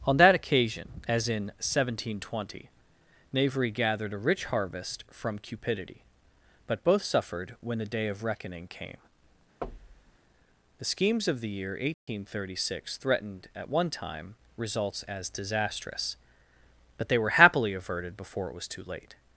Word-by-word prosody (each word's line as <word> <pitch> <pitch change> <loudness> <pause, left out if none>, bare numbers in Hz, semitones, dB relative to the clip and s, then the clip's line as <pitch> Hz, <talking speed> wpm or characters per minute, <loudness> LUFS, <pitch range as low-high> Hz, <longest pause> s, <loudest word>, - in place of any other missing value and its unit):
On 135 0 +4
that 180 +4 +12
occasion, 130 -10 +2 0.2
as 115 0 +1
in 105 -3 -2
seventeen 115 -6 0
twenty, 90 - -8 0.6
knavery 135 -2 +2
gathered 110 -2 -1
a 105 +6 -6
rich 190 +3 +3
harvest 90 -2 -3
from 110 -2 -5
cupidity, 105 -3 -6 0.6
but - - -3
both 195 +3 +5
suffered 90 +7 -1
when 120 0 -4
the 110 - -4
day 110 0 -2
of 100 +1 -6
reckoning 90 -6 -6
came. - - -12 1.8
The - - -9
schemes 210 +1 +2
of 135 -8 0
the 110 - -5
year 95 -1 -6
eighteen 125 -8 -4
thirty 100 -2 -3
six - - -6
threatened, 100 -3 -2
at - - -10
one 170 +4 +2
time, 90 - -8 0.2
results 105 -3 -2
as 95 -2 -5
disastrous; 105 +1 -3 0.8
but - - -5
they 120 - +4
were 110 +9 +4
happily 140 - +10
averted 90 -1 -6
before - - -7
it - - -11
was - - -7
too - - -9
late. - - -11
110 Hz, 150 wpm, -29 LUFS, 100-130 Hz, 1.8 s, that